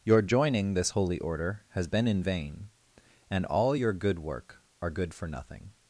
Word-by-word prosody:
Your 110 0 +7
joining 115 -3 +3
this 90 -1 +2
holy 90 -3 0
order 85 +6 -4
has 90 -4 -3
been 110 +6 +2
in 100 -5 +2
vain, 90 +1 -4 0.6
and 95 -1 0
all 135 +3 +3
your 120 -7 +2
good 95 0 0
work 80 -1 -10 0.2
are 85 - -2
good 80 +1 -4
for - - -9
nothing." 80 +6 -12
95 Hz, 185 wpm, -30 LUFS, 85-105 Hz, 0.6 s, Your